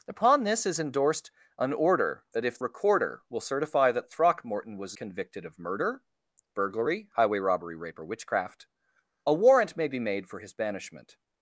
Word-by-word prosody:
Upon 285 -3 +5
this 220 +1 +1
is 180 -4 -1
endorsed 150 +1 0 0.3
an 130 +3 -1
order 175 +4 +2
that 115 - -2
if 120 - -3
recorder 195 +11 0
will - - -6
certify 140 -2 +2
that - - -5
Throckmorton 155 -11 0
was 95 -2 -10
convicted - - -10
of - - -15
murder, - - -4 0.5
burglary, 115 - -2
highway 105 -3 +3
robbery, 90 -3 -1
rape, 80 0 -12
or 80 - -12
witchcraft, - - -5 0.6
a 145 - +5
warrant 225 +1 +6
may 160 -2 -1
be 130 -3 -6
made 100 -5 -4
for - - -12
his 105 -4 -15
banishment. 105 -4 -8
135 Hz, 165 wpm, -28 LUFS, 100-165 Hz, 0.6 s, warrant